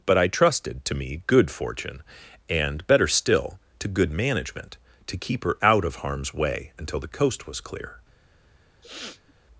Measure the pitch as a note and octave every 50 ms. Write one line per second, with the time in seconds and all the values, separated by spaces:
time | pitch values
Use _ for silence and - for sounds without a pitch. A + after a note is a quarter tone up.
0 | _ - F#2+ F2+ F2+ F#2 - - E3+ E3+ C3+ - - B1 A#1+ B1+ - - - C#2
1 | C2+ B1+ C2+ D#2+ - - B2+ B2+ G2+ C#2 - - B1 A#1+ A1+ - - - - -
2 | - - - - - - - - _ - E2+ D#2+ D2 C#2+ D2 D#2 - - C#3 C3
3 | - D2+ - - - - G#2+ C#2+ - - - - _ _ _ _ - G#2 F#2 G2+
4 | F2+ D#2 D2+ E2+ A#2 C#3 C3 F2 C#2 - - - - - - _ _ _ _ _
5 | - - - F#2 - - - - - F2 - _ - G#2+ A2+ G#2 F2 D#2+ C#2 -
6 | - C#2 C#2 C#2 C2+ - - C#2 D2+ D2 B1 - - - _ - D#2 D2 - C#2
7 | - - - - C#3+ C3+ - - - - C#2 - - - - - - - - -
8 | _ _ _ _ _ _ _ _ _ _ _ _ _ _ _ _ _ - - -
9 | - - - _ _ _ _ _ _ _ -